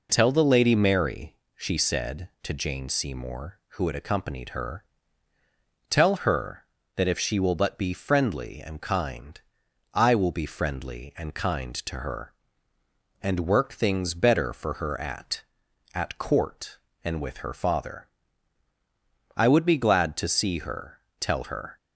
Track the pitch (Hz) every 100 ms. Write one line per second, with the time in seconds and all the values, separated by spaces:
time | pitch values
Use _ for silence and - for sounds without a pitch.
0 | _ - 117 143 147 123 120 110 101 95
1 | 73 - 76 _ _ _ - 80 - 69
2 | 58 67 90 _ - 71 76 67 65 -
3 | 71 64 62 62 76 - _ - 87 71
4 | - 101 - 65 62 - 58 92 _ _
5 | _ _ _ _ _ _ _ _ _ -
6 | 175 196 - 76 50 - _ _ _ -
7 | 90 90 - 104 92 85 98 - 92 90
8 | - 143 127 71 58 73 - 78 - 95
9 | - 58 67 - _ _ _ _ _ -
10 | 117 117 92 85 76 - 76 67 64 60
11 | 62 - 78 - 95 73 62 64 - 67
12 | 65 55 55 _ _ _ _ _ _ _
13 | _ _ 101 90 85 107 139 - 107 95
14 | 90 85 120 101 64 - 80 - 78 -
15 | 71 - - - _ _ _ _ _ 90
16 | 85 - - 139 80 _ - - _ _
17 | 85 80 69 - 62 - 92 80 - -
18 | - _ _ _ _ _ _ _ _ _
19 | _ _ _ - 117 151 165 156 113 95
20 | 82 78 85 - 104 85 - - - -
21 | _ _ - 71 62 53 - - _